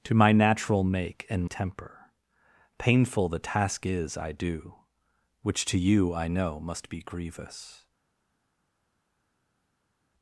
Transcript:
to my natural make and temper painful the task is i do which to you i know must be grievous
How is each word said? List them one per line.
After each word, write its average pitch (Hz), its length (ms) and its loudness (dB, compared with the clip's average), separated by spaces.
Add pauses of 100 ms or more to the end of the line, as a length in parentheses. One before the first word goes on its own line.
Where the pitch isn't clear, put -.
to 113 100 0
my 107 160 8
natural 107 520 4
make 92 460 -4
and 90 160 -2
temper - 640 -8 (680)
painful 120 520 2
the 82 100 -4
task - 460 -4
is 87 320 -4
i 80 160 -8
do 82 420 -6 (680)
which 101 220 -2
to 98 120 -2
you 92 360 4
i 82 140 -4
know 85 320 -2
must 82 300 -10
be 85 120 -12
grievous - 840 -14 (2250)